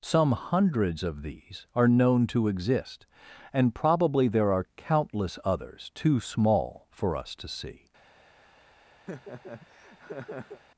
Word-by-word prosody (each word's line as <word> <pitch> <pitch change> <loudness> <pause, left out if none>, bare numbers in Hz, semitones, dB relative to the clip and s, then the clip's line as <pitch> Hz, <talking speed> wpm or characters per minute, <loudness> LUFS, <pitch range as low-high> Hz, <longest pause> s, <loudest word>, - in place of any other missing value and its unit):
Some 160 -4 +3
hundreds 120 - 0
of 80 -5 -5
these 75 -3 -14
are 120 0 +5
known 125 0 +5
to 115 -2 0
exist, 95 -4 -3 0.5
and 125 -4 +2
probably 155 -5 +3
there 105 -3 +2
are 95 -1 -1
countless 125 - -2
others - - -5
too 150 -5 +1
small 110 - 0
for - - -4
us - - -9
to - - -14
see. - - -11
120 Hz, 110 wpm, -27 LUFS, 100-140 Hz, 0.5 s, are